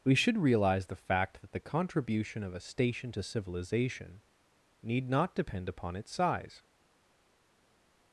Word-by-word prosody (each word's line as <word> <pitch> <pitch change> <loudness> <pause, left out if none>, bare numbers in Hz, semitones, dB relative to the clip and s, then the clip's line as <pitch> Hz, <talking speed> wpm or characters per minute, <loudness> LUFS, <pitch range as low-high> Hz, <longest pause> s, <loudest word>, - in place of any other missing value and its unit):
We 135 0 +7
should 235 - +6
realize 100 - +5
the 95 - -8
fact 95 0 0
that - - -20
the - - -4
contribution 115 - -1
of 95 -2 -7
a 90 - -8
station 120 0 -1
to 105 - -4
civilization 100 +1 -3 0.6
need 125 +3 -1
not 135 +8 +2
depend 95 - -3
upon 90 -1 -7
its 100 +4 -10
size. 180 -3 0
110 Hz, 140 wpm, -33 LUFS, 95-130 Hz, 0.6 s, We